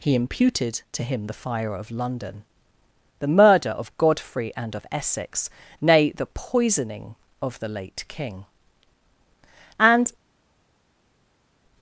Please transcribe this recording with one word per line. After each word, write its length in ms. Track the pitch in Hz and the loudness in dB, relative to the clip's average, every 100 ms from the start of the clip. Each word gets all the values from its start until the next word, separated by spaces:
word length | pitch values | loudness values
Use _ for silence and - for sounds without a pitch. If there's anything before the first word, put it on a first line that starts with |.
He 140 | 147 | 2
imputed 640 | 127 120 - 247 - 120 - _ | 0 0 0 0 2 -6 -6 _
to 100 | - | -10
him 240 | 131 127 104 | -6 -6 -6
the 120 | 104 | -8
fire 360 | 131 117 110 | -6 -4 -4
of 160 | 95 104 | -6 -8
London, 520 | 117 123 123 113 104 - _ _ _ _ _ _ _ | -6 -6 -6 -10 -12 -20 _ _ _ _ _ _ _
the 80 | 143 | 2
murder 420 | 180 208 185 113 | 8 8 8 2
of 280 | 101 - - | -6 -8 2
Godfrey 560 | 160 151 - 131 113 - | 2 2 -4 -6 -6 -6
and 180 | 113 | -8
of 120 | 104 - | -8 -8
Essex, 560 | - - - - - - - - - | -8 -6 -8 -8 -8 -10 -14 -20 -2
nay, 320 | 156 160 151 - | 4 6 4 -2
the 100 | 139 | -8
poisoning 880 | - - 247 233 190 113 107 110 - _ _ | -8 -4 0 0 -2 -4 -10 -14 -18 _ _
of 180 | 131 - | -8 -6
the 80 | 110 | -8
late 380 | 107 95 - - | -8 -10 -14 -14
king. 380 | - 135 95 101 _ _ _ _ _ _ _ _ _ _ - - - | -10 -10 -10 -18 _ _ _ _ _ _ _ _ _ _ -20 -20 2
And 360 | 220 233 240 _ _ _ _ _ _ _ _ _ _ _ _ _ _ _ _ _ | 4 4 0 _ _ _ _ _ _ _ _ _ _ _ _ _ _ _ _ _